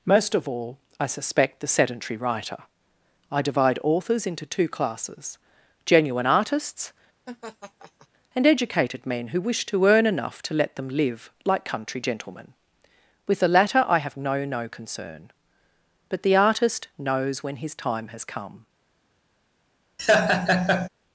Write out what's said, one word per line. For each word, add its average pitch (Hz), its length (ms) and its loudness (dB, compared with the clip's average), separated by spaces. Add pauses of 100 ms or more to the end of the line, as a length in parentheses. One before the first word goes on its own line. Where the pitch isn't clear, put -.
Most 208 280 4
of 160 140 0
all 120 320 -8 (200)
I 147 60 0
suspect - 540 0
the 147 80 -6
sedentary 120 500 0
writer. 117 400 -4 (760)
I 143 100 0
divide 131 420 2
authors 185 420 0
into 165 200 -8
two 170 220 -2
classes, - 720 -8 (480)
genuine 139 400 4
artists, 208 680 0 (1400)
and 254 120 2
educated 226 600 2
men 120 220 -4
who 156 120 -2
wish 226 260 -2
to 190 200 2
earn 220 200 6
enough 131 380 -2
to - 100 -6
let 151 220 0
them 135 120 -8
live 131 420 -2 (160)
like 190 180 2
country 113 360 -6
gentlemen. 117 540 -8 (760)
With 202 120 0
the 180 80 4
latter 202 380 4
I 170 140 2
have 139 160 -8
no 139 300 -4
no 120 220 -6
concern. 90 600 -14 (760)
But 185 140 -6
the 190 140 4
artist 220 520 2 (100)
knows 135 460 -2
when 139 140 -6
his 147 160 -8
time 113 340 -4
has 113 160 -14
come. - 420 -12 (2500)